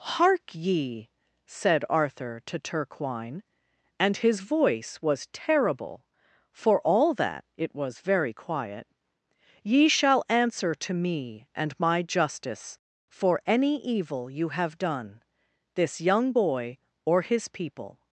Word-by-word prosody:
'Hark 355 - +3
ye!' 145 - -2 0.4
said - - +1
Arthur 135 -7 -1
to 170 - -5
Turquine, 140 - -6 0.6
and 195 +1 +3
his 230 -2 +3
voice 195 - 0
was 150 -5 -1
terrible, 310 -2 -1 0.4
for - - +3
all 330 - +4
that - - -3
it 160 0 -5
was 135 -5 -6
very 180 -11 +1
quiet, 125 - -7 0.7
'ye 270 +9 +6
shall 275 -4 +5
answer 230 -6 +2
to 180 +5 -5
me 140 -11 -4
and 155 0 -4
my 170 0 +3
justice 170 -4 -3 0.3
for 185 -3 +1
any 275 +8 +3
evil 155 - -3
you 160 +5 -4
have 165 0 -3
done 125 - -4 0.5
this 165 -3 -1
young 215 +9 +3
boy 130 - 0 0.3
or 175 +3 +4
his 230 +4 -1
people. 165 -6 -10
170 Hz, 125 wpm, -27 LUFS, 140-205 Hz, 0.7 s, ye